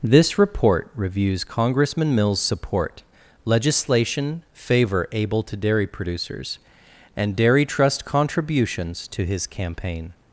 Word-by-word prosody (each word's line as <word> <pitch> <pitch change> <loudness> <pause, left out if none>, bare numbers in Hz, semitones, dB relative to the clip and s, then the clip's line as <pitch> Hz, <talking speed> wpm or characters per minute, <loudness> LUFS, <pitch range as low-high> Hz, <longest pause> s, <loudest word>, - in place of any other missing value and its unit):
This 150 - +6
report 205 0 +3
reviews 95 -3 -2
Congressman 145 +5 +1
Mills' 105 -3 +2
support - - -2 0.4
legislation 140 +5 +1
favor 115 -8 +1
able 110 0 -1
to 105 - -10
dairy 105 0 +1
producers, 85 -9 -7 0.6
and 105 -1 -2
dairy 120 +7 +5
trust 140 -1 +1
contributions 140 - -1
to 100 - -4
his 95 -1 -3
campaign. 85 -2 -8
110 Hz, 110 wpm, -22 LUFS, 95-140 Hz, 0.6 s, This